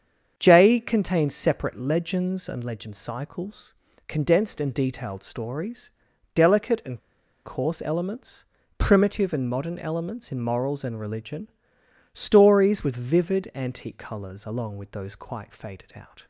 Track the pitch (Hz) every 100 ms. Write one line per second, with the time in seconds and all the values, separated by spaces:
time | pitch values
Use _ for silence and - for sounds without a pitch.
0 | _ _ _ _ 190 170 202 240 - 220
1 | 185 185 147 - 170 - - - 127 165
2 | 170 185 180 185 - 120 120 110 110 104
3 | - 117 143 - 196 - - _ _ _
4 | - 156 143 170 214 - 143 127 131 -
5 | 117 98 - - 113 139 202 240 - _
6 | _ _ _ - 165 208 - 226 - 123
7 | _ _ _ _ - - 135 175 - 165
8 | 185 233 - - _ _ _ _ - 196
9 | 202 - 190 143 123 123 160 175 156 165
10 | 170 233 - 127 117 120 135 143 127 113
11 | 104 110 110 151 214 _ _ _ _ _
12 | _ - - 208 202 202 196 208 143 120
13 | 123 170 175 190 185 135 127 - 113 -
14 | - 107 95 98 110 117 113 101 98 104
15 | 98 - - 117 - - 107 98 - 110
16 | - -